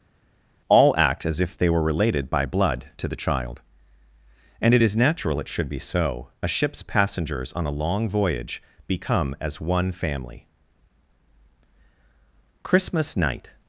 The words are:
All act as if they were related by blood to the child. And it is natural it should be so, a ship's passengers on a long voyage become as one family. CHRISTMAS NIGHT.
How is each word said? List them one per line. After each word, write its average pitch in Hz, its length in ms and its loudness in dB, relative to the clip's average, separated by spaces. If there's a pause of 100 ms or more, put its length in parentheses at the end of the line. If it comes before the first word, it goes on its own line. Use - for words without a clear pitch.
(680)
All 127 280 6
act 76 300 2
as 80 140 0
if 90 180 -2
they 87 120 2
were 82 120 2
related 78 480 0
by 69 160 0
blood 69 440 -2 (100)
to - 100 -6
the 69 80 -4
child. 62 460 -4 (1000)
And 117 140 6
it 117 80 6
is 104 140 4
natural 113 440 2
it 73 80 -6
should 71 220 -4
be 67 100 -4
so, 69 480 -2 (160)
a - 40 -2
ship's - 340 -2
passengers 78 720 -2
on 85 120 -4
a 71 60 -2
long 87 380 -2
voyage 87 520 -2 (260)
become 90 520 -2
as 76 220 -6
one 90 300 0
family. 67 540 -6 (2250)
CHRISTMAS - 520 0
NIGHT. 71 360 -2 (160)